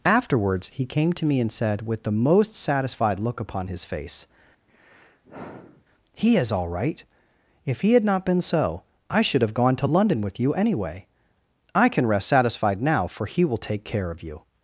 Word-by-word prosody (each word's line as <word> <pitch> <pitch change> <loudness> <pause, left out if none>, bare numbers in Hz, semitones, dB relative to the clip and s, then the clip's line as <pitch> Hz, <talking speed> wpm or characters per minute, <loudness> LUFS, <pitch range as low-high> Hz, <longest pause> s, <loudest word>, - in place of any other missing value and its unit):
Afterwards 105 - +1
he 130 - -4
came 150 +6 0
to 175 -2 -3
me 145 -3 +2
and 115 -3 -1
said 110 -1 0
with 110 -1 -5
the 110 - -3
most 175 - +3
satisfied 130 - 0
look 120 +4 -4
upon 95 -4 -7
his 90 -1 -5
face: - - -5 1.9
"He 230 +2 +3
is 115 -3 +2
all 90 -5 -2
right. 85 +1 -5 0.6
If 130 -3 -4
he 210 +5 +4
had 245 -3 +6
not 190 -2 0
been 180 -1 +2
so, 165 -3 0 0.3
I 215 +4 +4
should 140 - +3
have 110 -1 +1
gone 130 +1 +3
to 140 +1 0
London 175 - +2
with 100 +1 -7
you 135 +5 +1
anyway. 210 +5 -2 0.7
I 245 - +6
can 125 - 0
rest 100 -2 +2
satisfied 115 -6 +2
now 155 +2 +1
for - - -7
he 175 0 +1
will 115 -9 -3
take 105 -1 -6
care 100 -6 -4
of 85 0 -12
you." 80 0 -13
125 Hz, 190 wpm, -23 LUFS, 105-175 Hz, 1.9 s, had